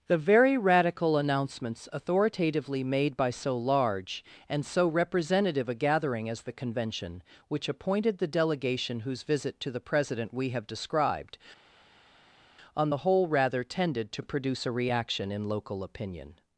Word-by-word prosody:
The 175 - +5
very 230 - +7
radical 175 -6 +4
announcements 135 -5 -2
authoritatively 155 - 0
made 135 +2 +1
by 130 -1 +2
so 130 +2 -3
large 120 -7 0 0.2
and 145 0 -2
so 175 +9 +2
representative 170 - +1
a 125 - -2
gathering 145 -4 +1
as 115 0 -6
the 125 - -9
Convention 115 -8 -6 0.3
which 150 -1 -3
appointed 200 +7 0
the 185 - 0
delegation 135 -7 0
whose 130 0 -6
visit 150 -3 -2
to 140 - -4
the 125 -2 -6
President 130 -7 -1
we 130 +1 -2
have 120 -3 -5
described, 110 -1 -2 1.4
on 150 0 +2
the 145 -1 -1
whole 190 -1 +4
rather 130 -4 +2
tended 145 - -2
to - - -6
produce 135 -4 -3
a 130 - -1
reaction 120 -4 -1
in 105 +1 -5
local 105 -2 -5
opinion. 95 -2 -11
135 Hz, 150 wpm, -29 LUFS, 120-160 Hz, 1.4 s, very